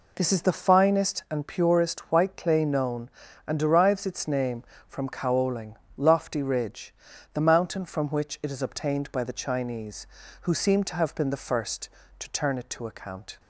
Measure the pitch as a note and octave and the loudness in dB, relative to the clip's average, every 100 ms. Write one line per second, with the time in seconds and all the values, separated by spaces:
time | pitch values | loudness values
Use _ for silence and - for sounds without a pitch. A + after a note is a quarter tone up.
0 | _ - F3+ F#3 - - - F#3 G3 G3+ | _ -4 -2 2 0 0 4 6 6 2
1 | G3 - - D3+ D3 - E3+ F3 E3+ - | -2 -6 -6 -6 -6 0 4 4 2 -4
2 | - E3 G3 - E3+ D#3+ D3+ C#3 B2+ A#2+ | 0 2 2 -2 0 2 2 0 0 -4
3 | A#2+ - - - - D3+ D3+ E3 G3 G3+ | -8 -16 -20 -16 -6 -2 4 6 4 2
4 | F#3+ - - C#3+ C3 A#2+ - - _ - | -4 -6 -2 0 0 -4 -12 -20 _ -6
5 | C3+ - B2+ B2+ C3 A#2+ A2 G#2+ _ - | -6 -2 0 2 2 -2 -10 -16 _ 2
6 | D3 D#3+ - D3+ C3+ B2+ A2 - - _ | 4 4 2 -4 0 0 -2 -8 -20 _
7 | - - - D3+ D#3+ E3 F3+ F#3+ F3+ - | -20 -20 -8 0 4 4 2 -6 -6 -4
8 | D3 D3 D3+ - C#3+ C3+ C3 - D3 C#3+ | -2 -2 -4 -6 -8 -4 -6 -4 -2 -2
9 | C#3 C3 A#2+ - - B2+ B2 A#2 G#2+ - | -2 -4 -4 -6 -4 -2 -2 -6 -8 -12
10 | - - - - - E3 - G3 G3 E3 | -18 -20 -20 -6 -2 0 2 2 0 0
11 | D#3+ - C#3 C#3 - A#2+ G#2+ - - - | -2 0 -2 -2 -2 -2 -2 -10 -12 -18
12 | - - - - D3 C3 - - A#2 - | -20 -16 -10 -4 -2 -2 -6 -10 -10 -10
13 | G2+ F#2+ A2+ - | -12 -12 -14 -20